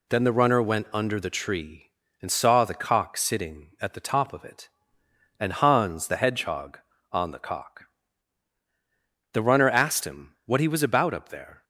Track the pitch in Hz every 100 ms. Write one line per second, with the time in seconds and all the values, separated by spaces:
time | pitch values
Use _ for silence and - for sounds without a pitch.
0 | _ 120 123 117 120 123 110 107 104 107
1 | 107 104 90 - - 92 78 78 _ _
2 | _ _ 92 - 120 123 113 - - 113
3 | - - - 110 82 78 76 _ 107 -
4 | - 139 135 76 - - - _ _ _
5 | _ _ _ _ 98 90 143 131 101 80
6 | - - 127 123 - 73 69 - _ _
7 | _ 92 87 - - 80 - - - _
8 | _ _ _ _ _ _ _ _ _ _
9 | _ _ _ 117 113 135 131 120 147 -
10 | - 69 71 _ - 131 156 151 131 127
11 | 165 87 - 71 - -